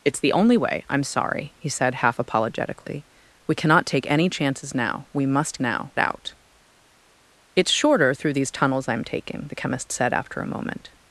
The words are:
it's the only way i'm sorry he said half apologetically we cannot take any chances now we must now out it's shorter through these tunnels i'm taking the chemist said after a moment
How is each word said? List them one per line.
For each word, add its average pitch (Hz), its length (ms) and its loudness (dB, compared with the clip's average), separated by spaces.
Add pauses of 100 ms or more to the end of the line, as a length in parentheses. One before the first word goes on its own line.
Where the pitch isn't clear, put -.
it's - 160 0
the - 140 2
only 233 240 6
way - 320 -2
i'm 143 140 0
sorry - 540 -4
he - 120 -6
said 131 260 0
half 120 240 0
apologetically - 840 -4 (420)
we - 80 0
cannot 160 300 4
take - 240 -2
any 160 200 4
chances 139 440 -4
now 123 400 -2
we 139 120 0
must 139 340 0
now 123 400 -2
out - 360 -4 (1200)
it's 185 160 2
shorter 190 440 4
through 147 180 0
these 135 180 0
tunnels 135 380 0
i'm 117 160 -2
taking - 440 -8
the - 60 -12
chemist - 380 -6
said 123 200 0
after - 280 -4
a - 60 -6
moment - 440 -8 (200)